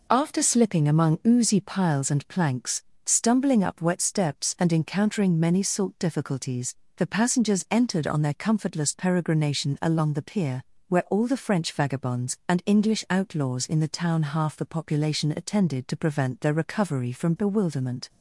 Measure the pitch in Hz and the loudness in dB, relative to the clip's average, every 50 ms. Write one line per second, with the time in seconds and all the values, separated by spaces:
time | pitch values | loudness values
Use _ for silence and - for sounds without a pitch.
0 | _ _ 220 254 302 - - 311 294 - - 240 240 - - 165 147 147 151 160 | _ _ 2 2 2 0 -2 0 0 2 4 4 2 4 2 2 2 4 4 4
1 | 165 160 156 - - 226 240 240 226 - 214 185 - - - 190 185 170 147 139 | 4 4 2 2 4 4 4 4 4 2 2 0 0 -2 -2 0 2 2 2 0
2 | 139 - 151 143 - _ - 190 170 143 127 127 - - - - _ - - - | 0 0 -2 -2 -2 _ -2 0 0 0 0 -2 -4 -6 -6 -6 _ -14 -20 -10
3 | _ - - - - 233 240 262 254 277 262 214 185 175 - - 160 165 180 - | _ -2 -2 2 2 2 2 2 2 2 2 2 2 0 -2 -2 -2 -2 0 0
4 | - - - 214 185 147 - _ - - - - 180 170 165 160 151 - - 190 | -4 -2 0 0 0 0 -2 _ -6 -6 -2 0 0 2 2 2 0 0 0 0
5 | 214 214 - 220 202 185 170 160 165 170 175 190 196 - - - 196 185 - _ | 0 0 0 0 2 2 2 2 2 2 2 2 0 -2 -2 -2 -4 -4 -4 _
6 | - 165 - 160 143 - 143 127 - 135 123 123 123 - - - - - _ - | -4 -2 -2 -2 -4 -4 -6 -6 -4 -6 -6 -4 -6 -8 -10 -12 -20 -20 _ -4
7 | 180 - - 185 233 247 - 262 214 220 202 175 - _ 202 226 247 233 - 165 | -4 -2 0 0 0 2 2 0 2 2 0 -2 -2 _ 0 0 0 2 0 -2
8 | 143 143 - 151 151 147 147 _ - 202 226 202 - 185 - 160 147 - - - | -2 0 0 0 0 0 -2 _ 0 0 0 0 -2 -4 -4 -2 -2 -2 -4 -2
9 | - 185 180 180 165 - 160 156 151 147 139 - - 139 143 - - 165 165 160 | -2 0 0 0 0 2 0 2 2 0 -2 -2 -2 -4 -4 -2 0 0 0 2
10 | 156 151 147 147 139 - - 214 165 135 127 131 - _ - - _ _ 180 180 | 0 0 -2 -4 -6 -4 -4 -2 -2 -2 -4 -6 -8 _ -20 -20 _ _ 0 0
11 | - - 196 202 233 233 269 226 - - 208 170 165 - - - 147 131 139 131 | 0 0 0 0 0 0 -2 -4 0 0 0 0 0 -2 -2 -2 -2 -2 -2 -4
12 | - 127 123 123 123 127 - _ _ - 175 175 _ - 202 214 202 220 220 - | -4 -4 -4 -2 -4 -6 -8 _ _ -2 -2 0 _ 4 4 4 4 2 0 -2
13 | - _ 185 190 190 _ - 151 139 127 123 127 - - 170 156 156 151 - - | -2 _ 0 0 0 _ -2 -2 -2 -2 -2 -4 -2 0 0 0 0 0 -4 -4
14 | 170 170 165 160 156 143 143 160 156 151 - - 156 _ - 165 147 - 156 147 | -2 0 0 0 0 0 0 -2 -2 -2 -2 -6 -10 _ -6 -8 -4 -2 -2 0
15 | 151 151 147 - - 147 151 - - - - 208 190 156 131 127 131 - 165 - | 0 0 -2 0 -2 -2 -2 -4 -6 -2 0 0 0 2 0 -4 -4 -6 -6 -2
16 | - 160 143 147 135 127 127 - - 151 151 160 156 - - - 202 175 147 131 | -2 -2 0 0 -2 -2 -2 -2 -2 0 0 0 -2 -2 -2 -2 -2 0 -2 -4
17 | 123 120 123 - - 170 165 - 208 202 190 220 196 165 - 135 127 127 123 127 | -4 -4 -4 -2 0 0 0 0 0 0 0 0 0 0 0 -2 -4 -4 -4 -6
18 | - - _ _ | -10 -14 _ _